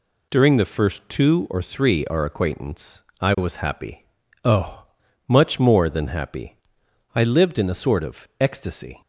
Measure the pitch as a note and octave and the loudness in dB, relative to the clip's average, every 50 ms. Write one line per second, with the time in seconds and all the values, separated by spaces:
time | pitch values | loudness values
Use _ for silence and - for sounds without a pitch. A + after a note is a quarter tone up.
0 | _ _ _ _ _ _ - C3+ C3+ D3 C#3+ A#2+ F#2+ - - - G#2+ G2 - - | _ _ _ _ _ _ 2 4 4 6 6 4 2 0 0 0 0 0 0 -4
1 | _ _ - - C#3 D3 E3 F3 F#3+ - - F#2 F2 - - - C3+ C3 F#2+ D#2 | _ _ -2 0 2 2 2 0 -2 -4 -6 -6 -6 -6 -4 0 0 2 2 0
2 | - - - D#2+ D2 D2 _ - F#2 D#2+ - - C2+ C#2+ D2 - - - - - | -2 -2 -2 -4 -4 -4 _ -2 -2 -2 -2 -6 -8 -10 -10 -12 -14 -18 -18 -20
3 | _ _ _ _ F2 F#2+ G2+ F#2 F#2 F2 - - - D2 D2 - - G#1+ - _ | _ _ _ _ -2 -2 0 0 -2 -4 -4 -4 -6 -6 -6 -8 -12 -14 -14 _
4 | _ _ _ _ _ _ _ _ _ B2 A2 G2 F2 - - - - _ _ _ | _ _ _ _ _ _ _ _ _ 2 2 2 0 -4 -12 -20 -20 _ _ _
5 | _ _ _ _ _ - A#2+ C3+ D#3+ - - - B2+ B2 A2+ G2 E2+ D#2+ D2+ D#2+ | _ _ _ _ _ 2 4 4 4 4 0 2 4 4 6 4 4 2 -2 -4
6 | D2+ B1+ E2+ E2 C#2+ - - C2+ A1 - _ _ _ _ _ _ _ _ _ _ | -4 -4 -4 -6 -6 -6 -10 -12 -12 -12 _ _ _ _ _ _ _ _ _ _
7 | _ _ _ B2 A#2 A#2 A#2+ D#3+ F#3+ F3+ D3+ A2+ G2+ F#2 F2+ - - C3+ A2 F2 | _ _ _ 0 0 2 4 2 2 2 0 -2 -2 -2 -4 -4 0 0 0 0
8 | D#2 C2 A#1 - - _ _ _ C3+ C#3 - - - F2+ - - - B1 - - | -2 -6 -10 -14 -20 _ _ _ -2 -2 -2 -6 -10 -10 -10 -10 -14 -16 -18 -20
9 | _ | _